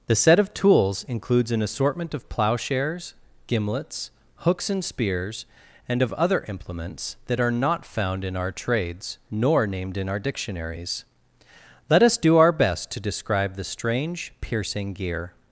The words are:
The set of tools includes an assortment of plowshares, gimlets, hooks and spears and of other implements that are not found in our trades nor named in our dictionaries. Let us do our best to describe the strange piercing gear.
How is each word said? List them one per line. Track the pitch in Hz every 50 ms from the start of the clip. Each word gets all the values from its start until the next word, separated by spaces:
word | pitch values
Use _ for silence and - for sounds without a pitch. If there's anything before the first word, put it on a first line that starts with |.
| _
The | - 117
set | - - 165 165 190
of | 202 196 -
tools | - - 196 190 127 98 95 98 - - -
includes | 123 110 - - 123 123 120 110
an | 120 110
assortment | 107 104 - - 135 139 139 175 170 156 -
of | 127 - -
plowshares, | - - 107 107 120 117 - - 135 131 139 151 170 180 170 - - - - - _ - -
gimlets, | - 127 110 104 104 110 139 156 - - - - - _ _ _ _ _ _
hooks | - 170 185 - - -
and | 196 190 175
spears | - - - 113 98 92 90 90 101 113 - - _ _ - - - - - _ -
and | 123 123
of | 127 113 -
other | - 165 180 196 - - -
implements | 98 92 - - 90 85 82 92 - - - - - - -
that | - 123 120
are | 123 120
not | 120 120 127 151 170 - -
found | - - 117 101 92 92 95 95
in | 92 92
our | 92 90 95
trades | 92 - - - 120 110 90 85 87 92 - - - _ _ _
nor | 107 107 117 139 165 143 110
named | 101 98 92 92 95 90
in | 98 95 95
our | 98 101
dictionaries. | 101 135 - - - - 95 85 82 82 82 85 87 90 - - - _ _ _ _ _ _ _ _ _ - - - - - _ _ _
Let | 151 175
us | 226 233 - -
do | - 160 165
our | 160 160 170
best | 165 151 131 95 87 - - _
to | - 107
describe | 98 104 - - - - 107 98 98 98 92
the | 98 92
strange | - - - - 117 117 127 147 165 175 170 - - - _
piercing | - - 120 110 98 - - 104 98 101 92
gear. | 95 95 87 85 82 85 87 _ _ _ _